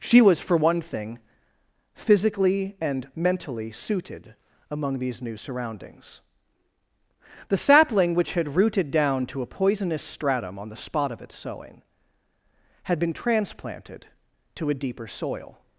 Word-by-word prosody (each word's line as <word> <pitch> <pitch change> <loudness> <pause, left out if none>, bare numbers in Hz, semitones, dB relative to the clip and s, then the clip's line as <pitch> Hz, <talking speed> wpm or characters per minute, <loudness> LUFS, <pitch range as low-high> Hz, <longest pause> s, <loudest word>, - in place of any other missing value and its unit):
She 240 - +8
was, 200 -8 +7
for 175 - +2
one 165 +2 +3
thing, 115 -8 -8 0.7
physically 195 -1 +2
and 140 -4 -2
mentally 160 -10 -2
suited 120 - -6 0.4
among 140 -2 -3
these 125 -1 -5
new 115 -3 -7
surroundings. 115 -2 -9 1.3
The 195 - +3
sapling 220 - +6
which 175 +2 0
had 155 -4 -1
rooted 195 -5 +2
down 135 -4 +2
to 135 - -6
a 125 - -4
poisonous 190 - 0
stratum 120 -10 -3
on 105 +2 -9
the 110 - -13
spot 145 +3 -2
of 120 - -10
its - - -14
sowing - - -11 1.0
had 175 -3 -1
been 170 -1 0
transplanted 220 -4 -3 0.5
to 155 - -4
a 145 - +2
deeper 125 -4 -6
soil. - - -7
155 Hz, 135 wpm, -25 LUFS, 125-190 Hz, 1.3 s, She